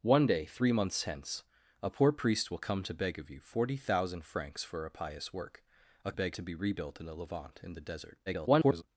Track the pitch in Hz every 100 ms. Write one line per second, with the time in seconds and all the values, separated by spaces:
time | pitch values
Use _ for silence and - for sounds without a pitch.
0 | 110 139 131 85 78 - 127 113 95 -
1 | - 76 - - _ _ _ _ 95 -
2 | 139 147 120 107 - 85 - 98 92 80
3 | 95 82 69 69 - 117 120 135 - 92
4 | 92 87 - 87 76 - - 82 80 -
5 | 80 78 - 92 85 - _ _ _ _
6 | 98 - 92 - 90 82 101 92 73 -
7 | 80 80 85 87 69 - 92 85 76 82
8 | - - 95 87 78 147 139 85 -